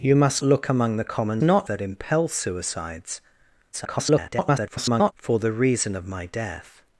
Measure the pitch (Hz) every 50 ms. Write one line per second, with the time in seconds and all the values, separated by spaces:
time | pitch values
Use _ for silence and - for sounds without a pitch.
0 | - 135 139 143 143 135 - - 143 139 143 131 - - 135 123 117 117 110 107
1 | 107 - - - 113 107 110 110 147 165 190 202 - - 104 95 101 98 95 _
2 | - - 156 160 165 156 - - - 101 90 90 85 - - 87 82 82 82 80
3 | - - - - _ _ _ _ _ _ _ _ _ _ - - - - - 135
4 | - - 156 139 90 - - 196 - - 143 120 107 - - - - 123 117 113
5 | 107 - _ - - - 120 110 110 113 107 110 127 131 123 110 - 107 98 95
6 | 90 98 95 92 90 90 - 113 113 101 85 80 - - - - _ _ _